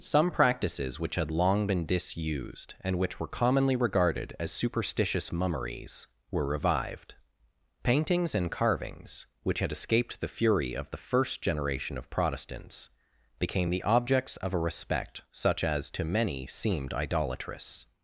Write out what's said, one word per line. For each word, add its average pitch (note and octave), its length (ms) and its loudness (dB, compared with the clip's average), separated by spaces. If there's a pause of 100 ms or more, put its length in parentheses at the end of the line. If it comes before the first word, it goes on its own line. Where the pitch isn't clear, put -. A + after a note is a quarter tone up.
Some D#3+ 280 4
practices E2+ 680 0
which E2 140 -2
had D#2+ 160 0
long F#2 380 2
been F2+ 180 2
disused, D#2 960 -2
and F#2 160 0
which F2+ 220 -2
were E2 80 -2
commonly C3+ 480 2
regarded F2+ 640 2
as E2+ 120 -2
superstitious - 800 0
mummeries, B1 760 -2 (240)
were D2+ 160 0
revived. D2 680 0 (720)
Paintings D#3+ 500 2
and F2+ 160 2
carvings, - 760 -2 (160)
which F#2+ 160 2
had E2+ 120 0
escaped - 480 0
the - 80 -4
fury F2+ 460 2
of C2+ 160 -6
the - 80 -10
first - 460 0
generation C#2+ 560 -2
of - 100 -12
Protestants, - 800 -2 (480)
became F2+ 320 0
the F2+ 160 0
objects B2 540 2
of F#2 160 -2
a F2 60 2
respect - 720 -2
such - 340 2
as D2+ 240 0
to D#2+ 160 -2
many E2 400 -2
seemed D#2+ 480 0
idolatrous. C#2+ 920 -4 (180)